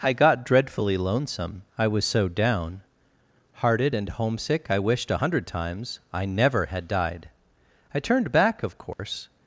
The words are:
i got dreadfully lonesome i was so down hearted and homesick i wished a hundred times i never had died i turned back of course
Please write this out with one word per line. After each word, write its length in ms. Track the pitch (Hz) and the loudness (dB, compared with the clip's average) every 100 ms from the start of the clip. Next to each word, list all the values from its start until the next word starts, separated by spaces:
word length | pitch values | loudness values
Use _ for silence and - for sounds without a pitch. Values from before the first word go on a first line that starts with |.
i 100 | 135 | 0
got 320 | 127 151 123 | 6 4 4
dreadfully 520 | 120 131 135 - 104 95 | 4 4 4 -2 0 2
lonesome 640 | 92 113 151 - 85 92 - - | 2 0 -2 -6 -8 -8 -14 -2
i 100 | 110 | 0
was 180 | 107 | 2
so 220 | - 117 95 | 2 2 0
down 540 | 87 113 104 82 95 _ _ _ _ _ _ _ - | 2 0 0 -4 -8 _ _ _ _ _ _ _ -2
hearted 340 | 123 113 139 | 0 2 0
and 140 | 117 101 | 0 -4
homesick 600 | - 113 110 - 143 - | -4 -2 -2 -2 -4 0
i 100 | 98 | 0
wished 320 | 101 123 - | 2 0 0
a 60 | 87 | -2
hundred 320 | 151 160 87 | 0 -2 -4
times 520 | 87 85 92 120 - _ | -6 -6 -6 -12 -16 _
i 120 | 92 98 | -6 -2
never 420 | 95 135 123 82 | 2 2 2 -2
had 200 | 92 85 | -6 -4
died 420 | 98 82 87 - _ _ _ _ _ _ | -2 -2 -4 -16 _ _ _ _ _ _
i 80 | 147 | -8
turned 320 | - 254 175 | 0 0 2
back 300 | 143 208 - | 2 2 0
of 160 | 98 - | -8 -8
course 520 | - - 101 - - _ | -14 -10 -10 -12 -14 _